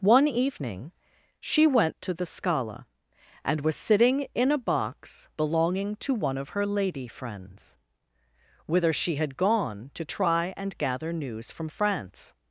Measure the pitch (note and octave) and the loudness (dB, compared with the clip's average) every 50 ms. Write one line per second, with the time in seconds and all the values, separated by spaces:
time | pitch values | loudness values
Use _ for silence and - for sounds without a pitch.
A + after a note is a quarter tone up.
0 | F#3 F#3+ A3+ C4+ C#4+ D4+ - A#3+ B3+ C#4 - - C#3 A#2 F#2+ F#2 B2 E3 _ _ | 6 8 6 8 6 4 2 2 0 0 -2 -4 -6 -6 -6 -6 -10 -12 _ _
1 | _ _ _ _ _ _ _ _ - - - D4+ D#4 D#4 C4 A#3 E3+ D#3+ - _ | _ _ _ _ _ _ _ _ -6 0 2 4 4 6 6 4 2 2 -2 _
2 | - - F3 - F#3 - - - - F#3+ D#3+ C#3 A#2+ A2 G2+ - B2 _ _ _ | -6 -6 -2 -2 -4 -4 -4 -4 -2 0 0 0 0 -2 -6 -10 -14 _ _ _
3 | _ _ _ _ - - - - _ - D3+ D3+ C#3 D#3 D#3 - - - G#3+ G3+ | _ _ _ _ -20 -20 -20 -6 _ -2 -2 2 0 0 -2 -2 2 2 4 6
4 | A#3 B3 C4 C#4 C#4+ - _ A3+ B3+ C4+ D4 C#4 - F#3+ D#3+ C3+ A2 A2+ - _ | 6 4 2 0 -4 -4 _ 0 2 2 2 0 0 0 2 2 0 -2 -4 _
5 | - - - - - _ _ - D#3 D3 D#3+ E3 E3 F3 F#3 F#3+ G3 G3+ G#3 - | -14 -16 -16 -16 -20 _ _ -2 -2 0 2 2 2 2 0 -2 -2 -4 -6 -6
6 | - - C4 G#3+ E3+ C#3 C3+ C3+ C#3 - - G3+ G3+ G3+ G3+ G#3 G3 F#3+ - C#3 | -2 -2 -2 0 0 0 0 -2 -6 -4 -2 -2 -2 0 0 0 0 -2 -2 -4
7 | B2+ A#2+ - - C3 A#2 G#2+ G2 F#2 F2+ F2+ F#2+ - - - _ _ _ _ _ | -8 -8 -8 -8 -8 -6 -6 -8 -10 -14 -16 -20 -20 -20 -20 _ _ _ _ _
8 | _ _ _ _ _ _ _ _ _ _ _ _ _ - D#3+ F3+ D#3+ E3 D3+ - | _ _ _ _ _ _ _ _ _ _ _ _ _ 0 2 2 4 2 2 2
9 | - - D3+ C#3 D#3 C#3+ C3 - F#3 G3+ A3+ A3 E3 A#2+ G#2 G2+ A#2+ C#3 _ - | 0 -2 0 -2 -2 -4 0 0 2 2 2 2 0 -2 -4 -8 -12 -12 _ -8
10 | D#3+ - - - G3+ E3+ E3 E3+ E3+ F#3 - - G3+ G3 - _ D3 C3 B2+ C3 | -6 -6 -2 0 2 2 2 2 0 -2 -6 -6 -6 -6 -4 _ -2 -2 0 -2
11 | D#3 E3 E3+ E3 D3 C3 A2 A2 A#2 - - - D#3+ D#3 - - G#3 G#3 G3 D3 | -2 -4 -4 -4 -4 -4 -4 -6 -8 -10 -8 -6 -6 -8 -2 -2 0 0 0 -2
12 | G2+ F2+ - - - - _ _ _ _ | -4 -8 -14 -18 -20 -20 _ _ _ _